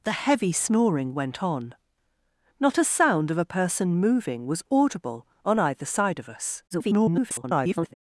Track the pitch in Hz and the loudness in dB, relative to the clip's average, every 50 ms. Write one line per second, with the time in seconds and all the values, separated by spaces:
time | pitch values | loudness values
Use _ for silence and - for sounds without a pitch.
0 | _ 214 165 - - 269 285 233 208 180 160 - - - 220 226 233 220 170 139 | _ -6 -6 -2 0 0 2 2 2 0 0 -2 0 0 2 2 4 2 2 0
1 | 131 131 127 143 139 131 123 - 190 180 156 131 117 120 - _ _ _ _ _ | -2 -4 -4 -4 -4 -4 -4 -4 -4 -2 -2 -4 -6 -10 -14 _ _ _ _ _
2 | _ _ _ _ _ _ _ _ _ _ _ _ 269 277 - - 311 - - - | _ _ _ _ _ _ _ _ _ _ _ _ 0 2 2 2 0 0 2 4
3 | 339 294 196 156 156 151 165 170 165 _ - 190 185 175 - - 196 180 170 175 | 4 4 4 2 2 0 0 -2 -2 _ 0 -2 0 0 0 0 0 0 2 2
4 | 190 220 247 247 - - 123 117 120 127 156 170 - _ 269 269 285 269 - 175 | 2 2 2 2 0 -4 -8 -6 -4 -6 -6 -6 -2 _ 2 2 2 2 0 -4
5 | - 123 117 117 - _ _ _ _ 190 220 220 180 147 131 _ 143 - - - | -8 -10 -10 -10 -16 _ _ _ _ 0 2 2 2 0 -2 _ -8 -6 -2 0
6 | 202 196 165 - 117 - 113 - - - - - _ _ - 170 - 208 202 208 | 0 0 -2 -6 -10 -14 -12 -10 -8 -8 -8 -10 _ _ -6 -4 0 2 2 4
7 | 220 220 170 254 254 - - - 120 123 180 147 127 175 190 170 165 - - _ | 4 4 2 2 0 -2 -6 -8 -4 -2 0 0 0 0 -2 -2 -4 -6 -8 _